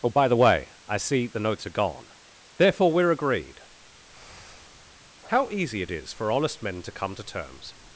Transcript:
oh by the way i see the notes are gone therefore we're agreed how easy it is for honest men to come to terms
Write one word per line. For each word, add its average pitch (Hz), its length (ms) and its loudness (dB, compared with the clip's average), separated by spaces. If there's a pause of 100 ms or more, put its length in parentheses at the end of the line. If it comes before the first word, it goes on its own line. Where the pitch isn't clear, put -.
oh 123 60 2
by 139 180 4
the 120 80 4
way 107 360 4 (160)
i 104 100 -2
see 123 300 0
the 110 120 -8
notes 107 280 -4
are 92 40 -12
gone 78 400 -4 (460)
therefore 185 340 4
we're 175 200 4
agreed 127 500 -2 (1700)
how 254 220 2
easy 165 320 -4
it 87 100 -6
is 76 200 -8
for 110 200 -4
honest 143 300 -2
men 92 200 -6
to - 100 -12
come 95 240 -8
to 107 80 -14
terms 67 520 -12 (200)